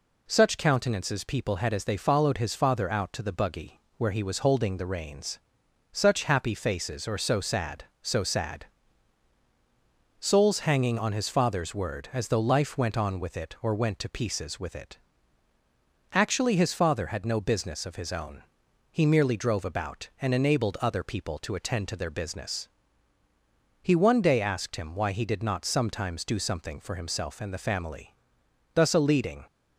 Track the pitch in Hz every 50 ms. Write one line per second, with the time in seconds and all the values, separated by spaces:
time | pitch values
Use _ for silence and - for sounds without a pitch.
0 | _ _ _ _ _ - - - 220 208 - - - 160 135 120 - 131 113 95
1 | - - 107 95 - - - 127 - - 101 87 120 117 107 98 - - 107 95
2 | - - 143 147 151 143 131 - 117 104 - - 147 135 127 110 101 82 104 104
3 | 95 - - - 104 104 92 - 107 92 82 87 76 - - _ _ _ _ _
4 | 120 104 95 110 101 95 92 - - 139 135 123 117 98 95 90 92 90 95 87
5 | 80 73 71 69 - - - - _ _ _ _ _ _ _ _ _ _ - -
6 | - 202 202 - - - 143 131 - 117 104 - - 117 98 87 - - 78 71
7 | - 117 107 95 - - 127 101 - - - 101 82 73 73 - - _ _ _
8 | - - - 113 92 - - 107 82 73 73 73 - _ _ _ _ _ _ _
9 | _ _ _ _ _ _ _ _ _ _ _ _ _ _ _ _ _ _ _ _
10 | _ _ _ _ - - - 202 202 208 190 - - 160 147 135 123 123 117 113
11 | 110 110 101 107 98 - - 139 127 120 101 92 85 - - 101 95 80 69 71
12 | 69 - - 127 113 - - 113 113 117 127 143 147 - - - 127 110 - 120
13 | 107 98 95 90 90 87 - 92 82 - - - - 113 107 104 120 110 95 _
14 | - - - - 120 95 - - 82 76 - - 95 85 - - - _ - _
15 | _ _ _ _ _ _ _ _ _ _ _ _ _ _ _ _ _ _ _ _
16 | _ _ - 180 214 - - - 254 247 220 165 175 - - - 175 160 143 110
17 | 90 - 110 104 92 113 113 110 98 - 117 95 - - 73 - - 92 - -
18 | 87 - 92 82 78 73 71 - - _ _ _ _ _ _ _ _ _ _ -
19 | 160 151 156 156 147 127 120 101 - 123 110 101 - 92 82 90 78 73 73 _
20 | - - _ _ - 131 127 127 135 143 151 139 117 101 90 - - 120 104 95
21 | 85 - - 92 - - 76 73 - - 104 87 - - 123 107 98 - 95 87
22 | 92 82 76 - 82 78 - - - - - - - _ _ _ _ _ _ _
23 | _ _ _ _ _ _ _ _ _ _ _ _ _ _ _ _ _ - 180 165
24 | 185 226 247 247 180 170 135 117 101 101 95 85 - - - - 82 78 82 98
25 | 107 101 92 104 117 98 110 92 107 110 98 87 - - - 143 120 107 - -
26 | 101 90 85 78 - - 117 98 - - 101 82 - 82 76 71 - - 95 87
27 | 85 85 - - 85 71 - - 110 101 92 90 - - 104 92 85 80 71 -
28 | - - _ _ _ _ _ _ _ _ _ _ _ _ _ 165 165 - - 170
29 | 147 143 151 135 117 82 71 69 71 _ _ _ _ _ _